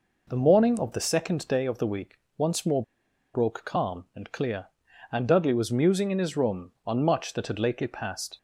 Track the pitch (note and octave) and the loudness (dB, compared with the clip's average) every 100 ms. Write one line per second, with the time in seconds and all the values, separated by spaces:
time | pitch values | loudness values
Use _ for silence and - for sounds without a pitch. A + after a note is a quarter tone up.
0 | _ _ _ B2+ C#3 G3+ A#3 A#3 A#2+ G#2+ | _ _ _ 2 6 8 6 2 -2 -4
1 | - E3 - E3 - C3 C3 A2+ A2+ G2+ | -2 -2 0 -4 0 0 0 0 -2 -2
2 | F#2 _ _ - D#3 E3+ E3+ C#3 A2+ _ | -6 _ _ -2 -2 0 0 -2 -2 _
3 | _ _ _ - A2+ - - F#3 A2+ F2 | _ _ _ 0 0 -2 -6 -2 -2 -6
4 | - G2 G#2 - C3+ G2+ - _ _ - | -12 -16 -14 -6 -4 -4 -10 _ _ -20
5 | - A#2+ A#2+ F3+ D#3 A#2+ A2 A#2+ E3 F#3+ | -8 -4 2 4 4 0 0 2 2 2
6 | G3+ F#3+ F3 D3 A#2+ F#2 F2+ _ - A#2+ | 0 -2 -2 0 0 -2 -10 _ -4 0
7 | D#3 D3+ - - - G#2 A#2 A#2 C3 - | 2 0 -2 -8 -6 -2 -2 -2 -8 -6
8 | G#2+ F#2 - - | -10 -8 -12 -12